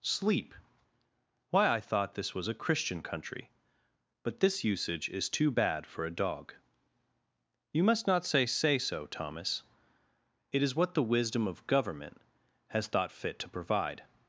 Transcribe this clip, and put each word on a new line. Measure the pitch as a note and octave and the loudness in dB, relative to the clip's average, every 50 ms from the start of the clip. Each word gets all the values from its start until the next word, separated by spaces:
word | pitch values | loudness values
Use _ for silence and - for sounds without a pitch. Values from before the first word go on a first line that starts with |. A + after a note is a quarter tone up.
| - | -4
"Sleep! | - - - F#3+ G#3 G3+ B2 - - - - _ _ _ _ _ _ _ _ _ _ _ _ _ _ _ _ _ _ | -4 -4 0 2 2 2 2 -2 -6 -18 -20 _ _ _ _ _ _ _ _ _ _ _ _ _ _ _ _ _ _
Why | - F#3+ G#3+ D#3+ | 2 4 4 4
I | A#2+ A2 | 2 0
thought | - - A2 G2+ G2+ F#2+ - | 0 0 0 0 0 0 -2
this | - G2 - - | -6 -6 -4 -4
was | F#2 F2 | -4 -4
a | G#2 A2+ | -4 -6
Christian | - - - D#3+ D3+ - - F#2 E2+ D#2+ | -4 0 0 0 0 0 -4 -4 -6 -6
country; | - - E2 - - - - - _ _ _ _ _ _ _ _ _ _ _ _ _ _ _ _ | -6 -8 -8 -6 -10 -12 -12 -14 _ _ _ _ _ _ _ _ _ _ _ _ _ _ _ _
but | A#2+ A2+ - | -6 2 2
this | - F#3+ F#3+ - - | 2 2 2 2 0
usage | A2 G2 F2+ - - E2+ E2 - - | 0 0 0 -2 -4 -4 -4 -4 -6
is | F2+ G2 - - | -4 -4 -4 -4
too | - - D#3 D3+ | 0 2 0 2
bad | B2 A#2 G#2+ F#2 E2 D2+ D2 | 4 2 2 2 0 -2 -6
for | - - - E2 | -10 -6 -6 -4
a | E2 E2+ | -4 -2
dog." | - G2 F#2 D#2 C#2+ C#2+ - - - _ _ _ _ _ _ _ _ _ _ _ _ _ _ _ _ _ _ _ _ _ _ - | -2 -2 -2 -2 -6 -10 -16 -20 -20 _ _ _ _ _ _ _ _ _ _ _ _ _ _ _ _ _ _ _ _ _ _ 0
"You | D#3 F3+ | 4 4
must | G#3+ A#3 A3 - | 4 4 4 2
not | G3 F#3 F3 - | 2 2 2 2
say | - - C#3 B2+ | 2 2 2 2
say | A#2 - - - D3+ C#3+ | 2 0 2 2 2 2
so, | B2+ - - F2+ D#2+ D2+ | 2 0 -2 -4 -4 -6
Thomas; | - - - E2 D2+ D2+ E2 F2+ - - - - _ _ _ _ _ _ _ _ _ _ _ _ _ _ _ _ _ - | -8 -6 -6 -6 -6 -6 -6 -6 -6 -6 -6 -10 _ _ _ _ _ _ _ _ _ _ _ _ _ _ _ _ _ 0
it | C#3 C#3 | 0 0
is | C3+ B2+ | 0 2
what | D3+ F3+ F3 F3 | 0 0 2 2
the | D#3+ B2 | 0 2
wisdom | A2 A#2 A#2+ A#2+ A2+ - A#2+ A2 | 4 2 2 2 2 0 0 0
of | G2 F2+ - _ | 0 -2 -6 _
government | - C3+ C#3 B2 G#2+ E2 C#2+ D2 - - - _ _ _ _ _ _ _ _ _ | 2 2 2 2 0 -6 -8 -10 -14 -14 -18 _ _ _ _ _ _ _ _ _
has | _ - A2+ G#2 | _ -2 -2 -2
thought | - - G2 F#2 - | 0 0 -2 -2 -2
fit | - - - F2 - _ | -6 -6 -6 -6 -6 _
to | - G2 | -12 -8
provide." | - F2+ E2+ - G#2+ G2+ E2+ D2+ D2 - - _ _ _ _ | -8 -10 -2 0 0 0 0 -2 -6 -10 -16 _ _ _ _